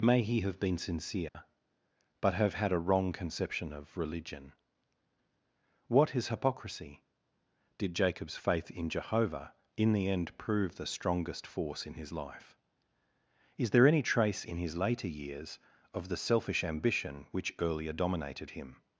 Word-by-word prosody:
May 120 +1 +7
he 115 +2 +1
have 95 -2 -3
been 90 -4 0
sincere, 85 -4 -4 0.8
but - - +4
have 105 -3 +2
had 100 0 +1
a 90 - +3
wrong 95 +2 +3
conception 85 -3 -4
of 75 +4 -12
religion? 75 -4 -6 1.4
What 140 +4 +6
is 120 -2 0
hypocrisy? 110 - -3 0.8
Did 90 -3 -2
Jacob's 90 -2 0
faith 85 0 0
in 85 -2 -4
Jehovah, 110 +5 -1 0.2
in 110 0 +5
the 100 -2 +2
end 90 -4 -1
prove 105 -5 -1
the - - -7
strongest 85 -2 -2
force - - -5
in - - -11
his - - -10
life? - - -9 1.0
Is 115 - 0
there 125 +3 +10
any 155 0 +6
trace 110 -6 +2
in 85 - -7
his 85 -2 -3
later 105 +3 0
years, 70 -3 -8 0.3
of 90 +2 -6
the 85 - -2
selfish 115 -4 +2
ambition 80 - -1
which 95 - -3
earlier 80 -2 -1
dominated 85 -6 -2
him? 65 0 -12
90 Hz, 150 wpm, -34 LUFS, 80-110 Hz, 1.4 s, there